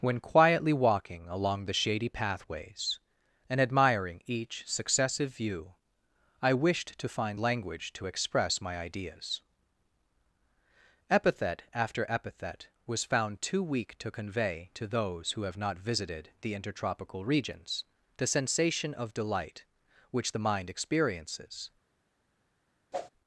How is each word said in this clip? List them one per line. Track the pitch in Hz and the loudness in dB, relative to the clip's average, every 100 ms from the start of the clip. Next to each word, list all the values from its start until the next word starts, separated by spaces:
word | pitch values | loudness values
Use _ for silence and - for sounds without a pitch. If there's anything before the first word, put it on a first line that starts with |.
When | 127 123 | 2 0
quietly | - 160 165 170 156 | 6 8 8 8 4
walking | 147 123 101 - 85 85 | 6 6 4 0 -14 -6
along | 92 98 101 98 | 0 2 2 0
the | 95 | 0
shady | - 107 113 | 2 0 -2
pathways, | - 107 92 - 78 - - - - _ _ _ _ _ | -2 -2 -2 -6 -10 -10 -6 -4 -4 _ _ _ _ _
and | 131 | 2
admiring | 127 135 135 110 92 87 | 4 6 6 4 -2 -8
each | - 120 117 - | -4 -4 -4 -10
successive | - - - - 131 - 139 | -6 -4 2 4 4 0 -2
view, | - 110 90 87 - _ _ _ _ _ _ | -2 -2 -2 -8 -20 _ _ _ _ _ _
I | 131 | 4
wished | 131 165 170 - - | 6 4 2 -4 -8
to | 123 | -6
find | - 110 104 | -2 -4 0
language | 117 120 92 82 - | 0 0 -4 -8 -10
to | - | -8
express | 92 - - 135 92 - | -6 -4 0 0 0 -2
my | 90 87 | -4 -6
ideas. | 87 98 87 - - - _ _ _ _ _ _ _ _ _ _ _ _ _ _ _ _ _ | -6 -6 -8 -10 -10 -10 _ _ _ _ _ _ _ _ _ _ _ _ _ _ _ _ _
Epithet | 202 185 - 95 85 - | 4 4 2 -4 -4 -6
after | 120 113 - 110 | -4 -2 -2 -2
epithet | 117 - - 90 - - _ | -2 -4 -10 -10 -10 -20 _
was | - 113 | -6 -6
found | - 123 107 101 | 0 0 0 -4
too | - 190 | -2 -2
weak | 175 131 104 - | 0 -2 -2 -8
to | 113 | -10
convey | - 104 104 107 82 90 | -8 -4 0 0 -2 -10
to | - | -10
those | 110 117 104 87 - | -4 -2 -2 -4 -6
who | - | -4
have | 98 90 | -4 -4
not | 104 92 | -4 -4
visited | 104 110 92 78 78 _ | -2 -2 -2 -8 -12 _
the | 117 | -6
intertropical | 101 101 - 101 90 92 95 | -6 -8 -4 -4 -4 -8 -8
regions, | 101 147 117 82 85 - - _ _ - | 0 0 0 -10 -8 -8 -8 _ _ -4
the | 127 | 0
sensation | 147 131 - 170 - 151 | 0 0 2 2 0 -6
of | 139 117 | -6 -6
delight | 117 107 98 78 - _ _ _ _ _ | -4 -2 -2 -4 -12 _ _ _ _ _
which | 123 - | -2 -2
the | 107 | 0
mind | 107 101 92 | 0 0 -2
experiences. | - - 156 143 85 78 - - - - _ _ _ _ _ _ _ _ _ _ _ _ - - _ | -8 -2 2 2 0 -8 -12 -12 -14 -14 _ _ _ _ _ _ _ _ _ _ _ _ -8 -8 _